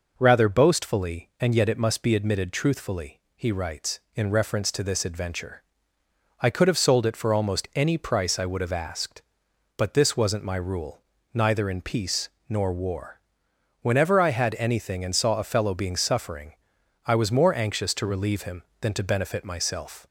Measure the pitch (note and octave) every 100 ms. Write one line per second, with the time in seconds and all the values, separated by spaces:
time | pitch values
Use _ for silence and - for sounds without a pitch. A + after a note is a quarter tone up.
0 | _ _ B2+ A#2+ A2 G2 D#3+ F3 - A2
1 | F2 E2+ - _ A#2+ A#2 G#2+ A2+ A2+ -
2 | A#2+ G#2+ G#2 G2+ F2+ - D3 C3 - F2+
3 | D2 _ _ _ A#2+ F#2+ F2+ D#2 - -
4 | _ - G#2 G#2+ G#2 G#2+ G2 - G2 F#2
5 | F#2 E2+ F2 E2+ - - _ _ _ _
6 | _ _ _ _ B2 - F3+ E3+ - B2+
7 | A2 - A2+ G#2+ G#2+ F#2 - C#3 D3 E3
8 | - A2 F#2 - F#2 F#2 F2+ F2 E2 -
9 | - - _ _ _ _ _ - G#2+ -
10 | D3 - G#2+ G#2 G2+ F#2+ F2+ F#2 D2 -
11 | _ _ _ A#2 A2 A2 G2+ F#2 - B2
12 | F#2 - - _ _ G#2+ F#2+ F2+ F#2 E2
13 | - - _ _ _ _ _ _ A#2+ B2
14 | D#3+ G3 E3+ C3 A#2+ - A#2 A#2 - F#2
15 | F#2 F2+ A#2 G#2 G2+ A#2+ G#2 F#2 F#2+ F#2
16 | - B2 - D#2 D2+ _ _ _ _ _
17 | - A#2 G#2 B2+ F3+ B2 G#2+ - G2 -
18 | G#2 G2 G#2 G2+ - F2+ _ _ A2+ -
19 | F#2+ G2+ F#2 G2+ G2 F2 - F2+ D2 -
20 | -